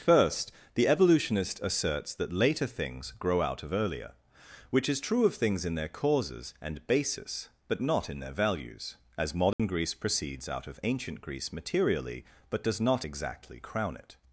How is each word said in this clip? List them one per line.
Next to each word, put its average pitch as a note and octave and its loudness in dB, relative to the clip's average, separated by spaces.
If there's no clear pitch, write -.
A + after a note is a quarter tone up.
First C3 4
the A#2+ 4
evolutionist D3+ 4
asserts E2 -2
that - -2
later C3+ 2
things B1+ -6
grow F2+ 2
out C2+ -2
of D2 -8
earlier, D#2 -2
which C3+ 2
is C#3 -2
true A#3 2
of F#3+ 2
things G2 0
in E2+ -2
their D#2 -2
causes F2 -2
and D2+ -8
basis, - -2
but - -2
not C3+ 0
in D2 -6
their C2+ -8
values; C#2+ -2
as D#2+ -2
modern G2 4
Greece E2+ 0
proceeds - -4
out C2 -6
of C#2+ -12
ancient B2 -4
Greece C2+ -8
materially D#2+ 0
but - -2
does A2 0
not B2 2
exactly C#2+ -8
crown G#2 -6
it. - -18